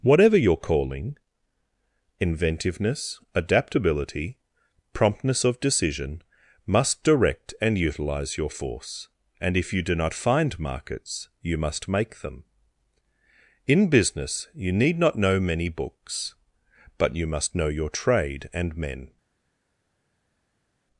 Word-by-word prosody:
Whatever 195 - +8
your 165 - +5
calling, 70 - -2 1.0
inventiveness, 85 - -2 0.2
adaptability, 70 -2 0 0.5
promptness 120 +4 +2
of 125 0 +2
decision, 85 - 0 0.4
must - - +2
direct - - +3
and 110 -1 +2
utilize 75 -4 -2
your - - -3
force, - - -9 0.3
and 90 0 -1
if 90 - 0
you 95 -2 0
do 90 - 0
not 80 -1 -1
find 130 - +1
markets 70 -6 -8
you 85 0 -2
must 75 0 -4
make 100 +4 -2
them. - - -11 1.2
In 190 +9 +6
business 125 - +2
you 90 -2 -3
need 130 - +3
not 155 -8 +3
know 95 -1 +4
many 85 -2 -1
books, 80 - -6 0.6
but - - +1
you 85 -1 -3
must 75 -2 -2
know 75 - 0
your 75 +1 -3
trade 70 -1 0
and 85 -2 -4
men. 65 -5 -8
90 Hz, 115 wpm, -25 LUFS, 80-120 Hz, 1.2 s, Whatever